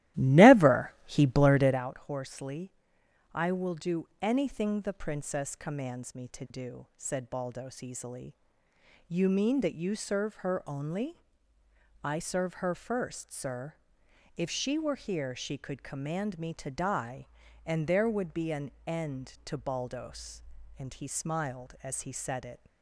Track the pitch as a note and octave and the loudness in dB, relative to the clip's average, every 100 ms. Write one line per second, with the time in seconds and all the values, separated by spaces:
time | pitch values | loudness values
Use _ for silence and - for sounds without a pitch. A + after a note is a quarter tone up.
0 | _ - C3 C#3+ A3+ B3 D3 A#2 - - | _ -2 6 12 12 12 10 6 -2 -12
1 | - - C#3+ C#3+ C#3+ C#3 C3+ C3 B2+ - | -4 4 4 8 8 8 6 2 -4 -10
2 | - C#3+ C3+ - C3+ D3 F#3+ _ _ _ | -10 -8 -8 -12 -10 -10 -12 _ _ _
3 | _ _ _ C#3+ E3+ F#3 F#3 D#3+ F3 E3 | _ _ _ -2 0 0 -2 -4 -2 -2
4 | - _ G3+ B3+ C#4 - G#3 G#3 G3+ - | -4 _ 0 0 0 -2 -2 -2 -4 -6
5 | - D3 - D3 C#3+ - - C#3+ C3 B2 | -4 -4 -4 -6 -6 -8 -8 -6 -6 -8
6 | B2 C3 B2 - C3+ C3 B2 B2 B2 _ | -12 -12 -14 -12 -12 -10 -10 -12 -18 _
7 | - C#3 A#2+ B2+ B2 A#2+ C3+ - B2+ B2 | -6 -6 -6 -6 -6 -8 -12 -12 -12 -12
8 | B2 B2 C3+ - _ _ _ _ - - | -12 -12 -14 -18 _ _ _ _ -20 -20
9 | _ E3+ F#3+ F#3+ G#3+ C#4 F3+ D3+ F3 G#3 | _ 0 2 4 2 2 0 -2 -4 -4
10 | - G3+ G#3+ - F#3 F#3 - C#3+ D3 F3+ | -2 -2 -2 -4 -4 -4 -6 -8 -6 -4
11 | C#4 F4 _ _ _ _ _ _ _ _ | -6 -8 _ _ _ _ _ _ _ _
12 | C#3+ D#3 - F#3 F#3 - F3+ F3 - B3 | -6 -6 -4 -2 -4 -2 -4 -4 -4 -4
13 | - - - - C#3 B2 C#3+ - _ _ | -4 -8 -14 -10 -8 -8 -10 -14 _ _
14 | _ _ _ - E3+ - B3+ D4+ D#4 C4+ | _ _ _ -6 -6 -4 -2 -2 -2 -4
15 | - F3 C3 B2 - C#3+ - C#3 - C3+ | -4 -4 -4 -8 -8 -8 -8 -10 -10 -8
16 | C#3+ F3 G#3+ E3+ E3 D#3+ D3 C3 F#3 F3+ | -6 -4 -4 -6 -8 -8 -10 -4 -2 -2
17 | A#2 C3+ C3 - - - - D#3+ D3+ F#3 | -4 -14 -18 -20 -20 -16 -4 -2 2 2
18 | A3+ G#3 F3 E3+ D#3+ D3 C#3+ - - E3 | 2 0 -4 -4 -4 -4 -6 -10 -8 -4
19 | D#3 C3 B2+ - - C#3+ C#3 C3 B2 B2 | -4 -6 -10 -16 -10 -8 -4 -4 -6 -8
20 | A2+ - - - - - - - C3 - | -12 -14 -16 -16 -16 -16 -18 -12 -12 -10
21 | C#3 - E3 D#3+ D3 B2+ B2+ - C3+ - | -8 -8 -4 -4 -4 -8 -16 -14 -10 -8
22 | C#3 C3 - B2+ B2 B2+ - _ | -8 -8 -6 -6 -8 -16 -20 _